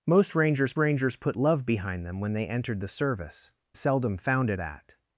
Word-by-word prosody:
Most 185 +3 +5
Rangers 145 -5 +3
Rangers 140 -5 +2
put - - -3
love 145 +1 +3
behind 95 -7 -2
them 95 +3 -7
when 105 +1 -3
they 110 0 -2
entered 115 -2 -3
the 100 - -6
Service 125 -6 -3 0.3
seldom 130 -8 +1
found 130 +5 +1
it 100 -2 -1
that. 80 -6 -8
125 Hz, 185 wpm, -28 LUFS, 100-140 Hz, 0.3 s, Most